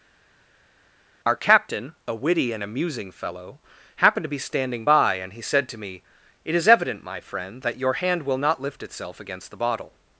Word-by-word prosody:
Our - - +3
captain, - - +4
a 115 - -4
witty 140 0 +1
and 110 -2 -5
amusing 115 - -5
fellow, 90 +1 -10 0.4
happened - - +5
to - - -6
be 145 -1 -5
standing 125 -4 -3
by, 150 -9 +5
and 95 +2 -9
he 115 - -13
said 140 +1 +1
to 115 - -9
me: 95 -4 -11 0.4
'It 160 - -2
is 175 +3 +1
evident, 230 +1 +6
my - - -9
friend, 95 +8 -9
that 120 - -3
your 130 0 0
hand 180 -2 0
will 135 -2 -1
not 145 -1 +1
lift 140 0 -7
itself 90 - -10
against 95 -2 -11
the - - -17
bottle.' 120 -1 -3
125 Hz, 190 wpm, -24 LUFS, 100-145 Hz, 0.4 s, evident